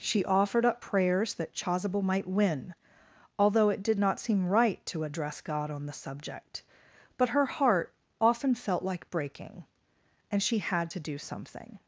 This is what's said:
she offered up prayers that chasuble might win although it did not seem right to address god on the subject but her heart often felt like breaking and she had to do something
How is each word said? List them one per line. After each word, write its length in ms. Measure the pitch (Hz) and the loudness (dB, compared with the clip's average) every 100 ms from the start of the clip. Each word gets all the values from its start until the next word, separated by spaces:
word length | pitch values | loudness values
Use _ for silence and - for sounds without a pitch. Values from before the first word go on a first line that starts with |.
she 220 | - 214 | 0 0
offered 400 | - 190 202 240 | 2 2 2 2
up 160 | 240 - | 2 0
prayers 560 | - 196 185 180 220 | -2 0 2 2 -2
that 180 | - 165 | -4 -6
chasuble 500 | - - 180 185 202 | -4 -2 -2 0 -2
might 220 | 190 190 | 0 0
win 480 | - 190 202 143 - - _ _ _ - _ - | 0 2 2 0 -6 -16 _ _ _ -20 _ 2
although 320 | 208 214 214 | 4 6 4
it 140 | 196 | 2
did 160 | 208 202 | 0 2
not 220 | 196 - | 2 0
seem 280 | - 202 180 | 0 0 4
right 380 | 202 240 - | 4 2 0
to 200 | - 165 | -8 -6
address 360 | 156 156 147 - | -4 -4 -6 -6
god 300 | - 151 151 | -6 -4 -4
on 160 | 147 143 | -6 -8
the 60 | |
subject 680 | - - 139 143 135 _ - _ _ _ - _ - | -8 -12 -10 -10 -12 _ -18 _ _ _ -20 _ 0
but 140 | 247 | 2
her 160 | 254 269 | 2 0
heart 480 | - 269 185 - _ _ _ | 2 4 4 0 _ _ _
often 340 | 226 240 269 | 2 4 0
felt 280 | 240 - 180 | 0 0 0
like 260 | 190 180 - | 0 -4 -4
breaking 560 | 170 143 - - - - _ _ _ _ _ _ | -4 -4 -8 -14 -14 -18 _ _ _ _ _ _
and 120 | 202 | -2
she 160 | - 220 | 0 -2
had 320 | - 175 165 | 0 -2 -2
to 100 | 175 | -4
do 180 | 156 143 | -6 -8
something 600 | - - - - - - | -8 -10 -10 -14 -16 -18